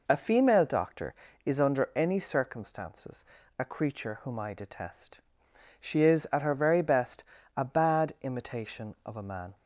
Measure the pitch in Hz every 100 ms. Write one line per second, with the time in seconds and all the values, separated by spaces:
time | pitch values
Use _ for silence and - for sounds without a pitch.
0 | - 151 - 233 262 208 160 104 90 -
1 | 73 - - _ - 139 139 135 - 131
2 | 165 190 - 143 127 123 101 - 87 -
3 | - - - - _ - 131 - 151 -
4 | 113 107 135 117 104 98 101 - 87 -
5 | - - _ _ _ - - _ - 151
6 | 156 160 - 143 147 135 151 175 156 131
7 | 120 - - - _ - 131 160 160 156
8 | 156 - 135 123 - 120 110 - 107 -
9 | - 110 98 92 92 98